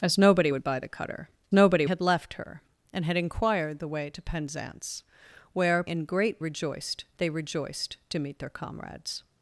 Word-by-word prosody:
As 175 0 +4
nobody 195 -6 +8
would 135 -2 0
buy 135 -1 -1
the 135 - -9
cutter, - - -9 0.2
nobody 195 -6 +8
had 180 +4 0
left 180 -4 +2
her, 165 -4 -13 0.3
and 185 -3 -2
had 175 +2 +1
inquired 170 -3 0
the 165 - -7
way 150 -1 -4
to 180 - -13
Penzance, 155 -3 -7 0.5
where, 175 -1 +3
in 165 -2 -4
great 195 +4 0
rejoiced, 160 -1 -5
they 175 -2 +1
rejoiced 160 -1 -5
to 170 - -2
meet 140 -1 -7
their - - -9
comrades. - - -9
165 Hz, 170 wpm, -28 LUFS, 150-180 Hz, 0.5 s, nobody